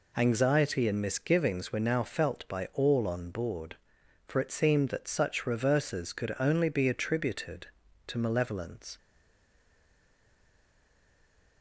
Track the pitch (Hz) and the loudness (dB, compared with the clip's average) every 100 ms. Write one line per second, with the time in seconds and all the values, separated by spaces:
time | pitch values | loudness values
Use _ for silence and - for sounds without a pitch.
0 | _ - 123 110 127 147 143 - 113 104 | _ 2 2 4 4 4 4 2 2 2
1 | 101 - - 175 139 90 - 107 113 123 | -2 -4 2 2 4 -2 -4 0 2 2
2 | 113 - 151 - - 95 92 - 143 139 | 0 0 0 0 -8 -6 -4 0 4 4
3 | 101 87 87 98 120 87 80 - _ _ | 2 -4 -6 -4 -4 -4 -8 -14 _ _
4 | _ _ - 135 131 - 156 147 135 - | _ _ -4 -4 -4 0 2 4 2 -2
5 | - - 147 - - 117 131 147 - 95 | -6 -2 0 0 -4 0 2 2 0 -8
6 | 85 - 113 113 131 165 165 143 131 123 | -8 -6 -6 0 0 2 2 2 0 0
7 | - 160 151 - - 87 - _ _ _ | -2 0 -2 -4 -10 -12 -16 _ _ _
8 | - 123 117 117 123 101 85 98 - - | -8 -2 0 0 0 -4 -8 -12 -16 -18
9 | _ _ _ _ _ _ _ _ _ _ | _ _ _ _ _ _ _ _ _ _
10 | _ _ _ _ _ _ _ _ _ _ | _ _ _ _ _ _ _ _ _ _
11 | _ _ _ _ _ _ | _ _ _ _ _ _